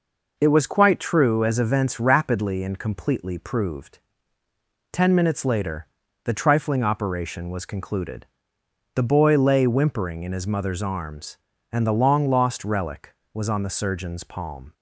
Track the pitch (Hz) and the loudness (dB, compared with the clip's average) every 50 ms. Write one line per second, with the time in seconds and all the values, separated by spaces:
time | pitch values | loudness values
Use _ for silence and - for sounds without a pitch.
0 | _ _ _ _ _ _ _ _ 147 151 147 156 143 - - - 202 202 185 - | _ _ _ _ _ _ _ _ 2 4 4 4 2 2 2 4 4 4 4 2
1 | - - - 165 139 117 110 113 110 113 110 120 120 110 135 135 135 127 - - | -2 0 2 4 4 4 4 2 2 0 0 0 0 0 2 0 0 -2 -2 -2
2 | 117 127 131 147 151 - 123 98 107 98 95 95 95 95 95 - - 110 101 - | 2 2 4 2 2 0 -2 -2 0 -2 -2 -2 -4 -4 -6 -4 -4 -4 -4 -2
3 | - - 139 - - 95 90 82 _ - - 120 104 90 76 69 71 - _ _ | -2 -2 -2 -2 -4 -6 -6 -6 _ -4 -4 -2 -2 -2 -4 -8 -12 -16 _ _
4 | _ _ _ _ _ _ _ _ _ _ _ _ _ _ _ _ _ _ - - | _ _ _ _ _ _ _ _ _ _ _ _ _ _ _ _ _ _ -2 2
5 | 185 185 185 180 170 165 147 - - 131 120 107 92 87 78 78 76 _ _ _ | 4 4 4 4 4 2 0 0 0 0 0 0 0 -2 -6 -8 -10 _ _ _
6 | _ _ _ _ _ - 110 - - 156 143 151 - - 139 131 120 107 107 - | _ _ _ _ _ -4 -4 0 2 2 2 4 2 0 -2 0 0 0 0 0
7 | 110 95 90 87 85 - - 87 87 87 90 90 - - - 98 90 - 104 95 | -2 -4 -2 -4 -4 -6 -8 -8 -8 -6 -6 -8 -8 -6 -8 -8 -6 -4 -4 -4
8 | 87 - 64 60 - _ _ _ _ _ _ _ _ _ _ _ _ _ _ 131 | -4 -6 -10 -14 -14 _ _ _ _ _ _ _ _ _ _ _ _ _ _ -2
9 | 123 117 143 147 151 151 151 143 131 135 135 135 131 123 113 131 147 151 - 113 | 0 2 4 4 6 6 4 4 4 4 4 4 4 2 2 2 0 0 0 -2
10 | 92 87 82 82 85 90 92 92 90 104 107 101 92 95 90 87 104 98 95 90 | -4 -4 -4 -6 -6 -4 -4 -4 -2 -2 -2 -2 -2 -2 -4 -2 -4 -4 -4 -6
11 | 80 76 76 73 - - - _ _ _ _ _ _ _ - 117 113 110 107 110 | -6 -8 -10 -12 -14 -16 -18 _ _ _ _ _ _ _ -2 0 0 2 2 2
12 | 127 135 143 147 147 139 131 127 127 123 - - - 104 107 101 90 78 71 - | 4 4 2 2 2 2 2 2 2 0 -2 -6 -4 -2 -2 -2 -2 -4 -8 -12
13 | - - _ _ _ _ _ 107 104 107 107 101 101 95 - - 107 98 95 87 | -16 -20 _ _ _ _ _ -6 -4 -2 -2 -2 -2 -4 -4 -2 -2 -2 -2 -4
14 | 92 87 85 85 - _ - 92 87 80 73 65 65 69 _ _ | -4 -6 -8 -8 -10 _ -10 -10 -10 -10 -10 -14 -16 -20 _ _